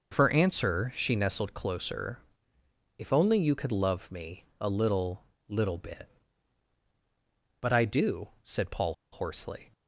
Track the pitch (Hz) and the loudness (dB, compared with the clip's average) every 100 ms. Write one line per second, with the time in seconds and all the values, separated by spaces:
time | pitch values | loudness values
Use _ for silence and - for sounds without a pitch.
0 | _ - 139 151 185 - 104 87 123 - | _ 2 4 4 4 2 0 0 -4 -4
1 | - 110 98 - 101 - 101 90 - - | 0 2 2 0 -2 -4 -4 0 0 -2
2 | - 123 _ _ _ _ _ _ _ - | -8 -10 _ _ _ _ _ _ _ -16
3 | 107 139 202 220 151 139 123 101 95 90 | 0 2 4 4 2 0 0 2 2 0
4 | - 90 82 90 _ _ 104 101 110 98 | -6 -12 -10 -14 _ _ -4 0 2 2
5 | 90 90 _ _ - 107 98 87 - - | -2 -6 _ _ -6 -2 0 -2 -8 -14
6 | - _ _ _ _ _ _ _ _ _ | -18 _ _ _ _ _ _ _ _ _
7 | _ _ _ _ _ _ 120 120 113 127 | _ _ _ _ _ _ 2 2 4 2
8 | 208 87 - - - - 98 - 87 78 | 0 -2 -10 -12 -4 -2 -2 -2 -4 -4
9 | _ - 87 - - - - _ | _ -8 -6 -4 -6 -8 -16 _